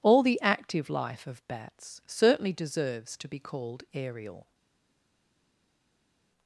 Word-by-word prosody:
All 240 +6 +9
the 250 -2 +3
active 200 -6 +1
life 130 -1 -5
of 125 -2 -14
bats 115 -3 -12
certainly 220 -4 +4
deserves 135 -8 -5
to - - -11
be 145 - -10
called 125 -2 -10
aerial. 120 -6 -9
140 Hz, 110 wpm, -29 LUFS, 120-200 Hz, -, All